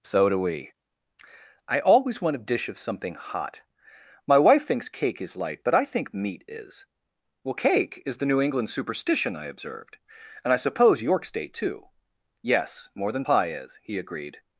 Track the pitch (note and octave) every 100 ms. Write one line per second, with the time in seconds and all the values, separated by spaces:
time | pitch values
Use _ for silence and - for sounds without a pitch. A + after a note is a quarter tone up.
0 | - G2 G2 F#2+ F#2 D#2 C2+ _ _ _
1 | _ - - - - _ - C3+ - A#3
2 | C4 A3 E3 C#3 G#2+ A#2+ - G2 - G2+
3 | F2+ F2 - F2+ D2+ - _ _ - -
4 | - - - C#3 E3 D4 - B2+ - -
5 | C3+ - F#2 F#2 E2 D2+ A#2+ F3+ C#4 -
6 | - G2 G2+ F2+ - - A1+ - - _
7 | _ _ _ _ B2+ - C#4+ F4 G#2+ -
8 | - B2 C#3 C3+ C#3+ C3+ A2 - - A2
9 | - E4+ A#2+ D#2+ D2+ - - - - -
10 | _ - - - B2 B2+ C#3 - A#3+ D3
11 | A#2 F#3 - - D#2 - F#3+ C2+ _ _
12 | _ _ _ _ A#2 A2+ - - - G2+
13 | G2+ B2+ C3+ A#2+ F2 D2+ C2+ - - G2
14 | F2+ D#2+ D2 - _